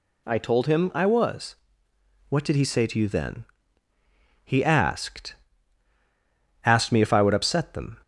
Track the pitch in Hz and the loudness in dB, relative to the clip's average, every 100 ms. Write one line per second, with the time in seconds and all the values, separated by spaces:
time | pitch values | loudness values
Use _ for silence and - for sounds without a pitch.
0 | _ _ - 113 - 120 127 160 180 143 | _ _ -6 -6 0 0 2 0 0 -2
1 | 190 233 170 107 - - _ _ _ _ | 0 0 -2 -6 -16 -20 _ _ _ _
2 | _ _ _ 143 143 143 135 - 113 113 | _ _ _ -2 0 0 0 0 0 0
3 | 107 95 64 - - _ _ _ _ _ | -2 -2 -4 -10 -18 _ _ _ _ _
4 | _ _ _ _ - 135 147 156 73 - | _ _ _ _ -2 0 2 2 2 -2
5 | - - - - _ _ _ _ _ _ | -12 -14 -20 -20 _ _ _ _ _ _
6 | _ _ _ _ _ _ 117 117 - 113 | _ _ _ _ _ _ 4 4 4 2
7 | 104 107 101 101 - 170 - - 69 113 | 4 4 4 2 0 -2 -4 -10 -12 -16